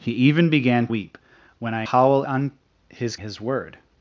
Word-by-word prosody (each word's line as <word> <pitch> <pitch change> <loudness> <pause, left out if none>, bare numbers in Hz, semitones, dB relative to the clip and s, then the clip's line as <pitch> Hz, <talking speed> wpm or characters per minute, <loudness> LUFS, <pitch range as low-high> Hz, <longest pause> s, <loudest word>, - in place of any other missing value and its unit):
He 115 - -4
even 150 +7 +4
began 125 -6 +3
weep 110 -5 -6 0.4
when 115 -1 -6
I 110 0 -3
howl 130 +4 +4
on 135 0 -2 0.4
his 120 -3 -6
his 105 0 -13
word. 130 +3 -5
125 Hz, 165 wpm, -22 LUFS, 115-135 Hz, 0.4 s, even